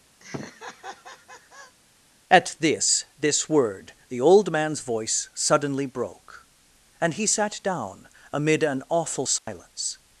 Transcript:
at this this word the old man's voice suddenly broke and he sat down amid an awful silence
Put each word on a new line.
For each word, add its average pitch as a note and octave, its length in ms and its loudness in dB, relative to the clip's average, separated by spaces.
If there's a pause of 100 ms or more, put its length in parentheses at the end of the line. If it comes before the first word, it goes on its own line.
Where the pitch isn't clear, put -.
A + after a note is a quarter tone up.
(2250)
at F3+ 300 4
this B2+ 440 0 (160)
this C#3+ 280 0
word A#2 460 0 (140)
the B2 140 -6
old F3+ 280 8
man's D#3 300 -2
voice A2+ 540 -4
suddenly C#3+ 520 0
broke - 640 -10 (500)
and E3 140 0
he G3+ 140 -4
sat G#3 360 0
down B2 460 -6 (240)
amid D3+ 320 2
an C3+ 240 -2
awful D#3+ 380 -2
silence - 760 -6 (220)